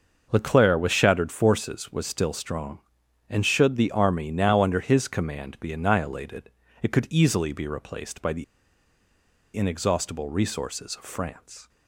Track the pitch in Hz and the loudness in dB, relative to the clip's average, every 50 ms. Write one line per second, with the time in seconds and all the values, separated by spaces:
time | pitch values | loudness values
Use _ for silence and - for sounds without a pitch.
0 | _ _ _ _ _ _ - 110 - - - 135 113 95 87 82 85 87 - - | _ _ _ _ _ _ 0 0 2 4 6 6 6 6 4 2 2 0 2 4
1 | - 101 92 90 85 80 - - 113 110 104 - - - - - - - - - | 4 4 4 4 0 -4 -2 2 4 4 4 4 -2 -10 -10 -12 -12 -8 -8 -8
2 | - - - - 95 78 73 - - - 85 80 78 71 76 - _ _ _ _ | -8 -6 -4 -2 -2 -2 -2 -8 -8 -8 -6 -6 -6 -8 -12 -16 _ _ _ _
3 | _ _ _ _ _ _ 101 107 104 - - - 143 135 131 117 117 - - 110 | _ _ _ _ _ _ -2 0 0 0 4 4 4 4 4 2 0 0 2 2
4 | 101 98 90 82 76 78 78 87 98 104 104 104 98 95 90 90 - - 131 135 | 2 2 2 0 -4 -4 -2 0 2 4 4 4 4 2 2 -2 2 2 2 2
5 | - - - - 85 78 73 71 71 69 - _ - 82 78 80 87 98 107 95 | 2 -2 -4 -4 -4 -4 -6 -8 -10 -12 -12 _ -10 -8 -6 -2 0 2 2 2
6 | 76 71 65 67 69 71 - - - - _ _ _ _ _ _ - 110 - 135 | 0 -4 -8 -10 -10 -10 -12 -16 -16 -18 _ _ _ _ _ _ -6 0 0 0
7 | 127 - - 160 165 147 - 92 80 76 71 - 76 73 73 69 _ - - - | -2 2 2 4 4 4 4 0 -2 -2 -4 -6 -6 -6 -8 -10 _ -12 -12 -12
8 | 73 - - - - 82 80 85 78 _ _ _ _ _ _ _ _ _ _ _ | -12 -12 -14 -6 -4 -4 -4 -4 -8 _ _ _ _ _ _ _ _ _ _ _
9 | _ _ _ _ _ _ _ _ _ _ - 107 104 95 85 - - 101 90 82 | _ _ _ _ _ _ _ _ _ _ -4 -2 0 0 -2 0 0 0 0 0
10 | - - 82 78 73 73 73 92 107 - - - 65 64 - - - - - - | -2 -6 -8 -8 -8 -4 0 0 0 0 -2 -6 -6 -6 -8 -12 -12 -12 -14 -14
11 | - - - - 92 85 - - _ - - - - _ _ _ _ | -14 -12 -8 -8 -8 -8 -8 -14 _ -20 -20 -20 -20 _ _ _ _